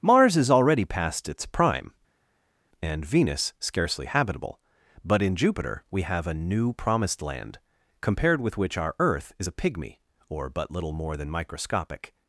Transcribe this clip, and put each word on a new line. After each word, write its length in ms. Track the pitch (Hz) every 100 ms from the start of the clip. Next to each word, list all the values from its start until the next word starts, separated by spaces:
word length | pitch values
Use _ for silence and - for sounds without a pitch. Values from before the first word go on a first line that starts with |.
Mars 320 | 185 254 254
is 140 | 165 127
already 340 | 131 131 147
past 460 | 92 98 82 - -
its 160 | 73
prime, 480 | - - 170 65 - _ _ _ _ _ _ _ _ _
and 220 | 80 78
Venus 480 | 76 151 104 69 - _
scarcely 480 | - - 82 -
habitable, 540 | 67 143 131 - - - _ _ _ -
but 180 | 85 104
in 140 | 98 90
Jupiter 480 | 185 202 67 53 _
we 100 | 95
have 260 | 85 87 82
a 60 |
new 400 | 78 85 107 120
promised 480 | 120 - 113 98 -
land, 380 | 73 65 52 - _ _ _ _
compared 400 | - 101 165 156
with 160 | 117 101
which 200 | 92 -
our 160 | 80 -
earth 340 | 170 76 - -
is 80 |
a 60 | 90
pygmy, 480 | - 185 95 62 - _ _ _
or 220 | 76 67
but 220 | 67 -
little 220 | 90 80
more 240 | 80 80 76
than 120 | 73
microscopic." 880 | 82 85 - - 107 - - - _